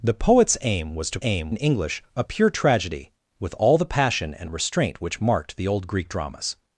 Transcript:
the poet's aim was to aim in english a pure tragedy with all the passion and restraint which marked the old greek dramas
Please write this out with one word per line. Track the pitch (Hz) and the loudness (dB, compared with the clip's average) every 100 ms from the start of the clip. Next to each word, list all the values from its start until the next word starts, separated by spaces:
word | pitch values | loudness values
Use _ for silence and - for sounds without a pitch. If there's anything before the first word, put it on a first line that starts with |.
the | 117 | -2
poet's | 107 - 247 226 - | 0 4 6 4 2
aim | 123 92 78 | 0 -2 -2
was | 80 82 | -6 -6
to | - | -2
aim | 120 95 78 | -2 -2 -2
in | 76 | 0
english | 151 123 76 - _ - | 2 2 0 -6 _ -6
a | |
pure | 123 - 220 | -6 2 2
tragedy | - 151 117 87 73 67 _ _ _ | 4 2 2 0 -8 -12 _ _ _
with | 90 - | -8 2
all | 110 160 | 4 4
the | 175 | 2
passion | 143 131 - 80 | 0 0 0 -6
and | 73 82 | -8 -10
restraint | 80 - - 120 - | -6 -4 -2 -2 -2
which | 85 - | -8 -2
marked | 110 101 - - | 0 0 -2 -6
the | 92 | -2
old | 101 92 | -2 -2
greek | 98 87 | -4 -4
dramas | 92 73 - - - _ | -6 -6 -8 -10 -10 _